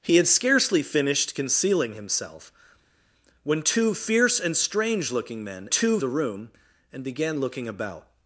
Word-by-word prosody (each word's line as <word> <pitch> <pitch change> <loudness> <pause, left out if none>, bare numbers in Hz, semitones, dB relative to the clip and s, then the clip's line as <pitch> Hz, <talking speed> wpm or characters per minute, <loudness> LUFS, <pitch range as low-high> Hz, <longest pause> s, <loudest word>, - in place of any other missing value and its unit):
He 170 - +2
had 175 0 +6
scarcely 265 - +4
finished 140 - 0
concealing 140 - 0
himself, 105 -2 -6 0.9
when 150 +2 -1
two 225 +7 +2
fierce 235 +4 +2
and 170 -2 -2
strange 200 - 0
looking 115 -3 -6
men 95 0 -13
two 225 - +2
the 130 - -2
room 115 -6 -5 0.4
and 130 0 -13
began 155 +3 -4
looking 130 -2 -6
about. 105 - -10
155 Hz, 145 wpm, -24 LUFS, -, 0.9 s, had